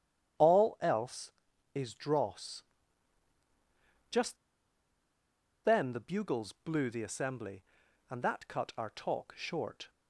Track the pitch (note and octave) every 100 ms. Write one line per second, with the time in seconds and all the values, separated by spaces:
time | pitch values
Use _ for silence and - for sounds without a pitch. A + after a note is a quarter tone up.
0 | _ _ _ _ D#3 F#3 G#3+ - E3+ A2+
1 | A#2+ - - _ _ _ _ C#3 B2 -
2 | C#3+ D3 G#2+ F#2 - - _ _ _ _
3 | _ _ _ _ _ _ _ _ _ _
4 | _ A3+ - - _ _ _ _ _ _
5 | _ _ _ _ _ _ - A3 C3 A#2+
6 | - F#3+ G3+ B2 G#2 - - D#3+ B2+ A#2
7 | G#2 - C3+ B2+ G2+ G2 _ _ _ _
8 | _ B2 G3+ A#3+ - C3+ B2 - A2 -
9 | - B2 - - - E3 G#2+ - - _